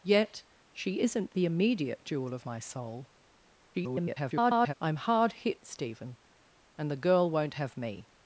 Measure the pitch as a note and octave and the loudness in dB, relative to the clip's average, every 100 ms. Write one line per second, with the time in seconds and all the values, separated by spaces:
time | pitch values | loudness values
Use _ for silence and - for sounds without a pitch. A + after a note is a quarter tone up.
0 | F3+ G3+ G#3+ - - _ _ - - F#3+ | 6 4 4 -4 -20 _ _ -6 -4 0
1 | A#3 A#3 F#3+ F3+ F3 E3 A3 A3 C3+ A#2 | 0 0 -2 0 2 4 2 2 -2 -4
2 | - D3 B2+ B2 - A#2 - C3 A#2 A#2 | -4 -4 -2 -6 -8 -10 -8 -10 -8 -10
3 | C#3 _ _ _ _ _ _ - - - | -14 _ _ _ _ _ _ -6 -2 -2
4 | E3+ - C3+ D#3+ A#3+ A#3+ A#3+ C#3+ D#3+ D#3 | -2 -2 -2 2 2 4 2 0 -2 -2
5 | - A3+ A3+ - A3+ - - - B2 A2+ | 0 2 2 0 -4 -4 -10 -8 -8 -8
6 | B2+ A#2+ _ _ _ _ _ - D3+ C#3 | -12 -14 _ _ _ _ _ -8 -6 0
7 | F3 F#3 F3 D#3 D3+ C#3+ C3+ - A#2 G2+ | 4 4 4 2 -2 -4 -6 -4 -8 -8
8 | G#2+ _ | -14 _